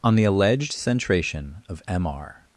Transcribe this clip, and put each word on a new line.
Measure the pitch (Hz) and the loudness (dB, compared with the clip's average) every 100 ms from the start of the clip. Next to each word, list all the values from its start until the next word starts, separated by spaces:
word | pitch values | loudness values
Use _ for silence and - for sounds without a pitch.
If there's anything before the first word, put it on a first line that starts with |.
ON | 117 | 4
THE | 110 | 4
ALLEGED | 107 98 98 131 143 | 4 4 4 2 -2
Centration | - - 123 - 90 80 78 71 80 - | -6 -2 -2 2 0 0 -8 -10 -16 -14
OF | 87 - | -12 -4
M | 90 85 | -2 -2
R. | 71 73 - _ | -4 -12 -18 _